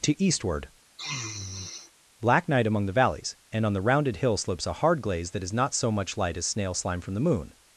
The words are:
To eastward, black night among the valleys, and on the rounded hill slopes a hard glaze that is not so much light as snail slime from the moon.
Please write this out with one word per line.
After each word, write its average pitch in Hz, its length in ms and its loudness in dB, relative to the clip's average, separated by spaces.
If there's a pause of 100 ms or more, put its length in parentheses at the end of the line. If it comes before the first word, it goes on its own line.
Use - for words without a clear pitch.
To - 160 2
eastward, 92 500 2 (1500)
black 127 300 4
night 123 180 4
among 104 160 2
the 95 80 -2
valleys, 107 460 2 (120)
and 110 140 0
on 107 80 2
the 98 80 0
rounded 127 380 2
hill 117 200 2
slopes - 300 -4
a 87 60 -4
hard 156 280 2
glaze 85 300 -2
that 92 120 -6
is 92 100 -6
not 123 200 0
so 117 200 0
much 101 240 -2
light 87 200 0
as 85 100 -4
snail 95 280 -2
slime 90 260 -2
from 95 140 -6
the 107 60 -2
moon. 123 340 0 (220)